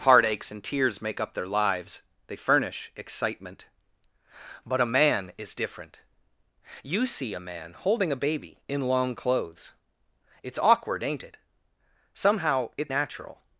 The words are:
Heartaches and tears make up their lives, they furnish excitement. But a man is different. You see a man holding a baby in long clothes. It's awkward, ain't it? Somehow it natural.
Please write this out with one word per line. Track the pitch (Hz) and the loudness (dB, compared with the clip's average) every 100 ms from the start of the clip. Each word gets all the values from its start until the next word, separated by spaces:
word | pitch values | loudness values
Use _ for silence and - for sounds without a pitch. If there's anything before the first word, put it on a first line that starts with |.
Heartaches | 135 123 113 107 - | 10 8 8 -2 -6
and | 110 | -8
tears | - 143 131 107 | -4 0 0 0
make | 110 107 | -4 -4
up | 107 | -4
their | - | -4
lives, | 92 101 104 92 87 - _ _ - | -2 2 2 0 -6 -14 _ _ -12
they | 101 | -6
furnish | - 143 104 - - | 2 4 2 -6 -12
excitement. | - - - 110 - 92 95 - _ _ _ _ _ _ - - - | -14 -8 -2 -2 -4 -12 -14 -20 _ _ _ _ _ _ -20 -18 -18
But | 113 127 | -2 2
a | |
man | 120 127 151 110 92 - | 4 4 4 2 -4 -10
is | 104 | -8
different. | - 110 - 80 - _ _ _ _ _ _ - - | -4 -4 -6 -16 -20 _ _ _ _ _ _ -20 -18
You | 135 185 | -4 0
see | 254 - 120 | 0 0 -2
a | 90 | -6
man | 90 87 82 | -8 -10 -12
holding | 87 185 220 180 | -4 0 0 0
a | 131 | 0
baby | 143 160 87 - - | -2 -2 -8 -18 -6
in | 143 | -2
long | 127 127 127 120 | 2 2 0 -2
clothes. | 123 127 85 82 - _ _ _ _ _ _ _ | 0 0 -2 -10 -16 _ _ _ _ _ _ _
It's | 123 - | -8 0
awkward, | 190 233 - 92 | 4 4 2 -4
ain't | 120 147 | -2 -6
it? | 82 - _ _ _ _ _ _ _ | -10 -18 _ _ _ _ _ _ _
Somehow | - 202 214 156 135 120 - | 0 2 2 2 0 -2 -6
it | 151 | -2
natural. | 135 143 - - - _ | -2 -2 -6 -14 -16 _